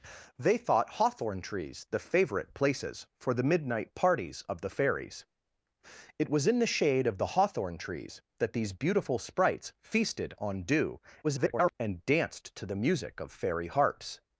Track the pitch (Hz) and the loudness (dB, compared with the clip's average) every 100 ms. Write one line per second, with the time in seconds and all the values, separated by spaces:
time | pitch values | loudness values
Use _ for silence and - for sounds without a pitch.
0 | - - - - 135 240 - 113 120 - | -20 -20 -20 0 2 2 4 2 2 2
1 | 233 - 113 95 - 101 73 - - 107 | 0 2 -4 -4 -6 -6 -6 -10 -4 -6
2 | - 175 180 95 - - 139 135 71 58 | 2 2 2 -2 -6 0 0 0 -6 -10
3 | - _ - 120 127 170 139 113 - - | -18 _ -2 0 2 2 0 -4 -4 2
4 | 185 156 82 - - 90 98 - 139 76 | 2 2 -2 -10 -8 -6 -6 0 0 0
5 | - - - _ _ _ _ _ - - | -6 -14 -20 _ _ _ _ _ -20 -20
6 | - - 151 147 143 240 233 - 165 131 | -20 -4 0 2 2 2 0 2 2 4
7 | 123 98 98 185 202 - 92 85 - 80 | 2 0 0 2 2 0 -4 -6 -8 -8
8 | 50 - _ _ 113 120 107 92 156 196 | -8 -16 _ _ -2 0 -4 -2 0 0
9 | - 123 - - 180 85 - _ - 220 | 0 -4 -2 2 2 2 -10 _ -2 0
10 | 226 - 87 - 104 98 87 151 92 62 | 0 -2 -6 -4 -6 -4 0 0 0 -4
11 | - - 156 135 156 117 - _ 107 90 | -16 -4 -2 0 0 2 2 _ -4 -2
12 | - 160 127 - - - 95 98 127 170 | 2 2 2 -6 -18 -12 -6 -2 0 0
13 | - - 71 - 98 85 85 135 139 - | -4 -10 -12 -4 -2 -2 -2 2 2 0
14 | - - _ | -14 -16 _